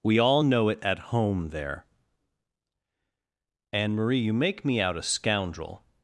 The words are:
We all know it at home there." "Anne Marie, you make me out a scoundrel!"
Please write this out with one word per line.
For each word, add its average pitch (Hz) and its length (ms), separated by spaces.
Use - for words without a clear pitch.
We 110 160
all 135 240
know 123 280
it 107 120
at 95 160
home 101 520
there." 71 360
"Anne 104 220
Marie, 117 260
you 110 140
make 160 300
me 127 160
out 92 160
a 82 60
scoundrel!" 92 840